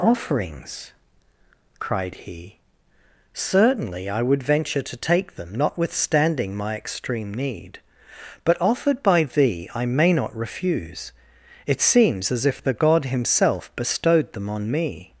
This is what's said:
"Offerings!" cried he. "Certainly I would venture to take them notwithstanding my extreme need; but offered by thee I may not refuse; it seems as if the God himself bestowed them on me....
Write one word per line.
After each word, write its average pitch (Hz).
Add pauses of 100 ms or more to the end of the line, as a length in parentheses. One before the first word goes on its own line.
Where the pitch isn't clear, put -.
"Offerings!" 113 (840)
cried 92
he. 87 (800)
"Certainly 170
I 107
would 135
venture 147
to -
take 180
them 87
notwithstanding 147
my 104
extreme 107
need; 101 (680)
but -
offered 247
by 175
thee 110
I 123
may 143
not 127
refuse; 113 (560)
it 143
seems 139
as 123
if -
the 135
God 156
himself 123
bestowed 156
them 101
on 104
me.... 123 (100)